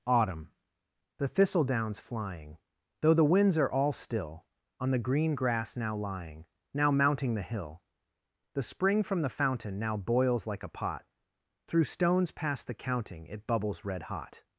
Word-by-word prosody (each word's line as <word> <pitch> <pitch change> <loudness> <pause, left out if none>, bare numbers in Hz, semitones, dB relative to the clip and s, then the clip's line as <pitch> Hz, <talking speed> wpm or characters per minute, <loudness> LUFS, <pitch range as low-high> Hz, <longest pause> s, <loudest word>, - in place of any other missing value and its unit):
Autumn 105 -11 +2 0.7
The 140 - +1
thistle 190 +1 +4
down's 115 -6 -1
flying, 90 -10 -8 0.4
though 155 +1 +7
the 160 0 +6
winds 185 +2 +5
are 140 - +3
all 140 +3 +2
still, 95 - -4 0.3
On 130 +1 0
the 130 - +3
green 145 +6 +1
grass 120 -4 0
now 110 -3 -2
lying, 90 -6 -7 0.3
now 145 +1 +3
mounting 140 -3 +3
the 105 - -2
hill, 90 -5 -7 0.7
The 140 - -1
spring 195 - +2
from 190 -2 -1
the 140 -4 0
fountain 110 -4 -1
now 110 0 -2
boils 120 +2 +1
like 105 -1 -5
a 90 - -8
pot; - - -5 0.6
Through 165 -1 +4
stones 180 +3 +2
past 145 -5 -3
the 120 - -6
counting 110 -10 -5
it 105 +1 -11
bubbles 105 -3 -2
red 95 -5 -5
hot. - - -9
120 Hz, 165 wpm, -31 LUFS, 105-145 Hz, 0.7 s, though